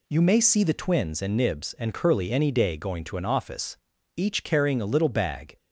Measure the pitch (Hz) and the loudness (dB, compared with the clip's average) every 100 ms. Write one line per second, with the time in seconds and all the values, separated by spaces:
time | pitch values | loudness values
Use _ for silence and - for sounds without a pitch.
0 | _ 147 170 226 220 208 175 156 - 170 | _ 2 4 4 4 4 2 0 0 0
1 | 82 78 98 110 120 73 - - 113 - | 0 -4 -2 0 0 -2 -8 -6 -6 0
2 | 170 120 92 127 151 120 98 78 98 85 | 2 2 0 0 0 2 0 0 -4 -6
3 | 76 90 95 131 - - - - _ _ | -6 -6 -2 -4 -4 -10 -10 -12 _ _
4 | _ - 202 - - 151 143 131 101 143 | _ -4 -4 -4 0 2 2 0 0 2
5 | 160 110 87 67 71 - _ | 2 0 -2 -4 -14 -20 _